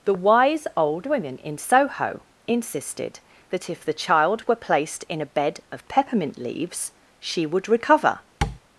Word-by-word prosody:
The 200 - +4
wise 240 - +5
old 160 - 0
women 225 - -2
in 150 -1 -10
Soho 265 - +2 0.3
insisted 240 - -4 0.3
that 185 -1 -5
if 170 - -9
the 155 - -2
child 160 +8 +2
were 235 - +4
placed 150 -9 -1
in 170 -3 -5
a 150 - -4
bed 150 +1 -2
of - - -14
peppermint 270 -5 0
leaves - - -5 0.3
she 170 -4 -2
would 185 +6 -2
recover. 265 +7 +4
195 Hz, 150 wpm, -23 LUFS, 155-250 Hz, 0.3 s, wise